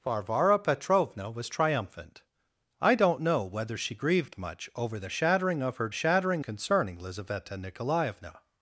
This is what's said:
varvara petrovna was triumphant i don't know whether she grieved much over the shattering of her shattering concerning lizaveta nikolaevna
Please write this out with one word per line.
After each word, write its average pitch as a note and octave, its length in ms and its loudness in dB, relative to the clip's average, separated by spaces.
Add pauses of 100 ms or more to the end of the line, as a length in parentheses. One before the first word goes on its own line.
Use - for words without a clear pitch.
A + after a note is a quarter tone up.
varvara B2 540 2
petrovna F3+ 720 0
was A#2 180 -8
triumphant C3 760 -2 (560)
i A3 160 6
don't F3 260 4
know D#3 240 2
whether A2 320 -4
she - 160 -6
grieved D3 440 0
much F2 380 -8
over A2+ 220 -4
the F#2+ 120 -8
shattering F3+ 520 2
of C3 160 -2
her A2+ 140 -2
shattering F3+ 520 0
concerning A2 580 -2
lizaveta G2 580 -6
nikolaevna A2+ 880 -4 (180)